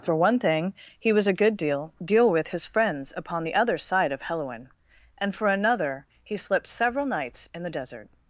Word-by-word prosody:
For 170 - +1
one 195 +9 +4
thing, 165 -2 +1 0.3
he 225 -2 +3
was 210 -1 +4
a 195 - +3
good 210 +2 +3
deal 150 -1 -2
deal 220 +6 +5
with 160 -1 +1
his 175 -2 -1
friends 160 -11 0
upon 170 -1 -5
the 160 0 -5
other 235 - +3
side 185 -6 +2
of 135 - -5
Helouan, 130 -7 -7 0.5
and 200 0 -3
for 215 - -1
another, 195 - +1 0.2
he 210 - -7
slept 190 0 0
several 245 +4 +1
nights 130 - -4
in 170 - -10
the 175 -1 -7
Desert. 135 -5 -9
180 Hz, 205 wpm, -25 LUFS, 155-215 Hz, 0.5 s, deal